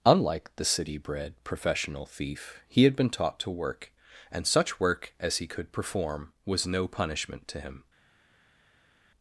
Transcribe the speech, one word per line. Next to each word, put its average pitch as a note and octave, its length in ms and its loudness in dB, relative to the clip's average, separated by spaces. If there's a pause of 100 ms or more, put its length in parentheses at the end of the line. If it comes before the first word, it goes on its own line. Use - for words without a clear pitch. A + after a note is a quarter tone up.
Unlike A2 500 6
the - 100 -4
city - 320 -2
bred C#2+ 460 -8
professional D2+ 600 -4
thief, - 640 -8
he B2 180 8
had C#3 100 6
been B2+ 140 2
taught - 320 -2
to - 100 -6
work, E2 400 -6 (400)
and E2 160 -6
such - 320 2
work F2+ 400 0
as F2 180 -2
he E2+ 100 -6
could - 240 -10
perform D2+ 640 -6 (120)
was F#2 220 -2
no F#2 200 0
punishment D#2 600 -6
to - 120 -10
him. C2+ 260 -14 (1400)